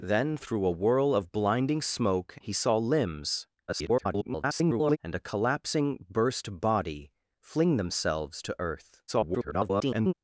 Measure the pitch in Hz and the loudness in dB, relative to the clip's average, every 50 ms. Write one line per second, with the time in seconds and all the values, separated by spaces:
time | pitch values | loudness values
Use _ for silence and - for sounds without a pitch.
0 | - 90 107 110 131 156 156 143 - - 120 107 95 90 87 82 95 113 123 135 | 0 2 2 2 2 0 -2 -6 -4 -2 -2 2 2 2 2 2 2 4 4 4
1 | 139 143 135 113 92 85 - 107 104 101 110 123 131 135 151 156 143 - - - | 4 4 2 2 0 0 -2 0 2 2 2 2 2 0 0 -2 -2 -6 -2 0
2 | 120 101 95 92 90 - - - - - 98 - - 127 113 113 113 117 147 156 | 2 2 2 2 -2 -6 -18 -14 -10 -6 -6 0 2 2 2 4 2 2 2 2
3 | 120 87 78 73 73 - - - - _ _ _ _ - - - 80 90 113 131 | 2 0 -4 -6 -6 -6 -6 -6 -8 _ _ _ _ -10 -8 -6 0 0 0 2
4 | - 98 - 101 - - 127 156 - 139 147 - 165 170 127 113 117 147 147 - | 2 0 -2 -2 -4 -2 -4 -2 -2 -2 0 0 0 2 2 2 2 2 0 0
5 | - 85 80 90 _ - - 101 107 123 139 147 - - - 156 143 143 139 - | -2 -6 -6 -6 _ -4 -4 0 0 0 0 -2 -4 -2 -2 0 0 0 -4 -6
6 | - - 98 113 113 131 123 - - 113 101 80 - 110 110 104 85 85 76 73 | -12 -4 0 0 0 0 0 -4 -8 -10 -8 -2 0 2 2 2 0 -2 -6 -8
7 | 73 - _ _ _ _ _ _ _ - - 147 165 180 156 107 92 87 - - | -12 -16 _ _ _ _ _ _ _ -4 0 2 4 4 4 2 2 0 -4 -2
8 | - 90 78 78 78 73 - - - - - - 90 85 78 - - _ - _ | 0 0 0 0 -4 -6 -8 -10 -8 -8 -6 -4 -4 -4 -4 -6 -12 _ -20 _
9 | _ - - 117 107 78 - 120 - - - - 110 101 98 101 147 135 117 113 | _ -2 0 0 0 2 -2 -2 -2 -2 -2 -2 -2 0 0 0 0 0 0 2
10 | 110 185 180 _ | 2 0 0 _